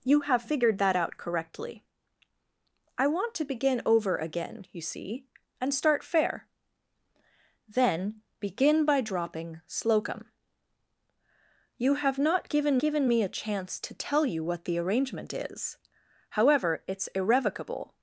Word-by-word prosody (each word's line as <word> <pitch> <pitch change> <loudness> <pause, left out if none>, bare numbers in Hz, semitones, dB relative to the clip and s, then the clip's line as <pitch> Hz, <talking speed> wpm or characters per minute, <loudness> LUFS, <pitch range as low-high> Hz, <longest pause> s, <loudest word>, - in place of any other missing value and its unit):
"You 285 +3 +5
have 255 -5 +2
figured 235 -5 +2
that 195 -2 +4
out 170 -2 0
correctly." 165 -1 -6 1.1
"I 260 - +3
want 375 +11 0
to 310 - -1
begin 270 -2 0
over 225 -4 +4
again, 170 +6 -6
you 170 - -9
see, 225 - -6 0.3
and 255 +2 -1
start 290 +2 +3
fair." 325 -2 0 1.2
"Then 215 -3 +1 0.2
begin 275 - +3
by 290 -2 +4
dropping 170 -6 -5
Slocum." 225 -1 -1 1.5
"You 270 +3 +3
have 275 -2 0
not 315 +6 +2
given 295 -3 +2
given 300 -2 +2
me 235 -2 +4
a 195 - -3
chance 200 -4 -4
to - - -8
tell 295 +1 +1
you 160 -7 -3
what 175 0 -3
the 170 -1 -1
arrangement 215 +10 -1
is. - - -5 0.5
However, 220 - +3
it's 190 +1 -3
irrevocable." 210 +3 0
235 Hz, 135 wpm, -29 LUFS, 185-280 Hz, 1.5 s, You